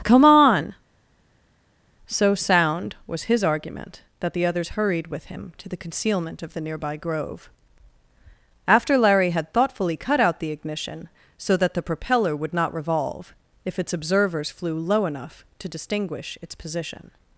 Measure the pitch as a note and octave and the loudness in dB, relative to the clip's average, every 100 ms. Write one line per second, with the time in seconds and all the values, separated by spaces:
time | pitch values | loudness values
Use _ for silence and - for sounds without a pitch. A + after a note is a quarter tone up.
0 | - B3+ D4 D4+ C#4+ F3 - - _ _ | 6 8 10 10 8 4 -2 -12 _ _
1 | _ _ _ _ _ _ _ _ _ _ | _ _ _ _ _ _ _ _ _ _
2 | - - G3+ G3+ - F3+ D#3+ E3 G#3 - | -10 2 2 2 2 4 4 0 -6 -12
3 | - E3 - A3+ F#3 D3+ - - - - | -10 -10 0 2 2 0 -4 -12 -14 -18
4 | _ _ F3 F3 F3 F3 E3 - G#3+ E3 | _ _ -4 0 0 0 -4 -2 0 -2
5 | E3 D#3 - F3+ F#3+ - F3 F3+ E3+ - | -4 -12 -10 -14 -14 -14 -12 -10 -8 -4
6 | A3 G3 E3 E3 D#3+ E3 D#3 D#3 D3+ D3+ | -2 -2 -4 -8 -10 -8 -8 -6 -6 -6
7 | E3 D#3 - E3+ - _ _ _ - _ | -4 -4 -6 -10 -16 _ _ _ -20 _
8 | _ _ - - _ _ - A3 - C4+ | _ _ -20 -20 _ _ 2 2 4 4
9 | G#3+ G3 F3+ E3+ D#3 A#3 C4 - F3+ D#3+ | 4 4 2 0 -2 0 0 0 -4 -4
10 | - C#4+ G3 - D#3+ D3+ D#3+ D3+ - - | -2 2 2 0 -6 -6 -8 -8 -10 -12
11 | - _ _ _ - F#3 F3+ - - D#3+ | -16 _ _ _ 0 2 2 -2 -4 -6
12 | - B3+ F#3+ D3 D3+ F3 E3 E3 D3+ D#3+ | 0 2 2 -2 -4 -2 -2 -4 -2 -2
13 | C3+ - - _ _ _ F#3 F#3 F3 F3 | -2 -8 -16 _ _ _ -8 -6 -4 -4
14 | D#3 G3 G3+ E3 D3+ - F3 D#3+ E3 G#3+ | 0 0 2 -2 -8 -6 -6 -4 0 0
15 | F#3 C#3+ B2 - - _ F3+ D#3+ - G#3 | 0 -4 -12 -16 -20 _ -12 -10 -6 -4
16 | F#3+ C#3 - - E3+ - D#3+ E3+ D#3 - | -4 -6 -10 -14 -16 -14 -8 -6 -8 -12
17 | - _ _ | -20 _ _